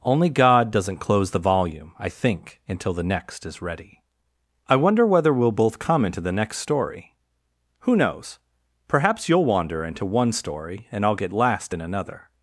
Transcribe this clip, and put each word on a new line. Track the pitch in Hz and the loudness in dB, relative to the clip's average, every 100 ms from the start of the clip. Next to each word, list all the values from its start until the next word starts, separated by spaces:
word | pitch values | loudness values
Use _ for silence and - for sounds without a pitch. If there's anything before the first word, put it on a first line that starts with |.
Only | 127 143 175 | 2 2 2
God | 135 127 123 113 | 4 6 6 4
doesn't | 107 95 92 | 0 -2 -8
close | - 104 95 | 0 0 2
the | 95 | 0
volume, | 92 92 90 78 78 - | 2 2 0 -4 -16 -10
I | 98 | -10
think, | - 127 90 - - - | -2 -2 -2 -10 -20 -10
until | 95 104 | -6 -4
the | 87 | -4
next | 87 92 - - | -2 -4 -4 -14
is | 82 - | -14 -10
ready."" | 87 80 - _ _ _ _ _ _ _ - | -10 -10 -14 _ _ _ _ _ _ _ 0
I | |
wonder | 135 175 214 | 4 4 4
whether | 233 180 156 | 4 4 4
we'll | 131 120 | 4 2
both | 107 147 - | 4 0 0
come | - 165 | 0 0
into | 101 90 | 0 -2
the | 87 | -4
next | 95 107 - | -2 -4 -6
story?"" | - 147 80 - - _ _ _ _ _ _ _ | -4 -4 -4 -8 -18 _ _ _ _ _ _ _
Who | - | 0
knows? | 233 113 - - - _ _ _ _ - | 2 2 -2 -16 -20 _ _ _ _ -2
Perhaps | 143 180 220 - | 0 0 -2 0
you'll | 170 | 2
wander | 147 95 82 82 | 4 0 0 -4
into | 80 80 | -6 -6
one | 98 113 120 | -2 0 0
story, | 110 - 76 80 98 - | -2 -6 -10 -10 -12 -10
and | 104 | -2
I'll | 104 | 0
get | 101 92 | 0 -4
last | 101 123 101 - | 0 0 0 -6
in | 85 | -8
another." | 82 98 90 - _ _ | -6 -6 -6 -14 _ _